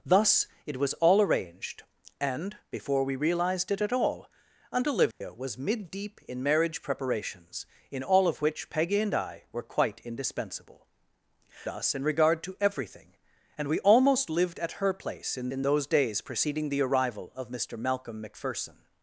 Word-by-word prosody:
Thus 200 +4 +6 0.2
it 150 -4 -5
was 140 0 +1
all 180 +5 +6
arranged, 95 - -1 0.4
and, 155 +10 -3
before 135 -1 0
we 135 0 -2
realized 175 +6 0
it 200 - 0
at 210 +3 0
all, 250 -1 0 0.4
Aunt 250 +3 0
Olivia 225 - +1
was 130 -2 -6
mid 200 - -3
deep 205 +2 -8
in 125 0 -6
marriage 155 +4 +2
preparations, 110 -10 -4 0.3
in 130 -1 -5
all 190 +3 +5
of 165 - -1
which 150 +1 -1
Peggy 170 +6 +1
and 210 -1 0
I - - -3
were - - -5
quite - - 0
indispensable. 120 +1 -6 0.8
Us - - 0
in 135 - -4
regard 155 +2 +3
to 185 +1 -7
everything, 175 - -2 0.4
and 150 -1 -3
we 155 - +1
almost 255 +4 +6
lived 170 +2 0
at 170 +3 -5
her 195 - +4
place 185 - -5
in 125 0 -4
in 135 0 -3
those 140 +1 +2
days 120 -8 +2
preceding 150 +4 -1
the 140 0 +1
arrival 130 -7 0
of 130 -2 -8
Mister 125 -2 -4
Malcolm 120 -2 -3
MacPherson. 110 - -6
150 Hz, 165 wpm, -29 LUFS, 130-185 Hz, 0.8 s, Thus